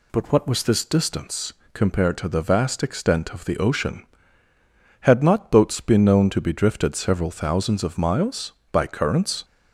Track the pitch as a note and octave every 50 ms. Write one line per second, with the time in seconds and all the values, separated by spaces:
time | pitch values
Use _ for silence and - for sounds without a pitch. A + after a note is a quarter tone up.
0 | _ _ - A#2 - - - C#3+ - - B2 - - - A2 - - _ - E3
1 | - - - - C#2+ - - - - - - _ _ _ _ - G#2+ F#2+ - G#2+
2 | F#2 F2 F2 - - F2 D#2 E2 D#2+ - F#2 G#2 B2+ C3 - - - - - -
3 | - - E2+ E2 D#2+ - - F2+ - - F2 - F2+ A#2 D3 - - - - -
4 | - _ _ _ _ _ _ _ _ _ _ _ _ _ _ _ _ _ _ _
5 | - C3+ B2+ C3+ D3 D#3+ G3 A3 - _ - A2 G#2 - - - - - A2+ G#2
6 | G#2 G2+ G2 G2 G2 F#2+ - F#2 D#2 F2 D#2+ - G2+ G#2+ - - - D2+ - -
7 | - - F#2+ F2 E2+ D#2 - - - D2+ E2 F#2+ G2 - G#2+ G2 - E2 - -
8 | E2+ E2 F2+ C3 F#3+ B3+ - - - - _ _ _ _ - E2 C#2+ - - -
9 | - D2+ E2+ F2 G3 - - - - _ _ _ _ _